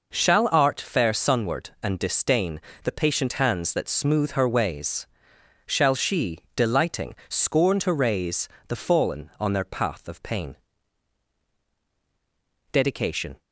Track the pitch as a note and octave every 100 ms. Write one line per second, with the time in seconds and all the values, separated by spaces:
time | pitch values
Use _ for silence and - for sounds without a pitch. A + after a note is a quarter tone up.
0 | _ - - F#3 A#3 D#3+ C#3+ - - C3
1 | A#2 G#2+ - B2 G2+ C#2 - _ G#2 F#2
2 | F#2 - - B2 F2+ D#2 - - - -
3 | D#3 - B2+ - C3 F#2 E2+ - - -
4 | C#3+ D3+ D3 - B2+ A#2+ G#2 D2 C#2+ -
5 | - _ _ _ _ _ - - C#3 C3+
6 | - F#3+ G2+ D#2+ _ - A2+ B2 E3+ -
7 | C2+ - - - - D#3 F3+ G3 F#3 D#3
8 | B2 G2+ F2 - - - _ A#2+ - F3
9 | G#2+ C#2+ D2+ _ G#2 G2 F#2+ - F#2 -
10 | - E2 - G#2+ D2+ - _ _ _ _
11 | _ _ _ _ _ _ _ _ _ _
12 | _ _ _ _ _ _ _ C#3+ C3+ -
13 | G2+ - D#2 C2+ _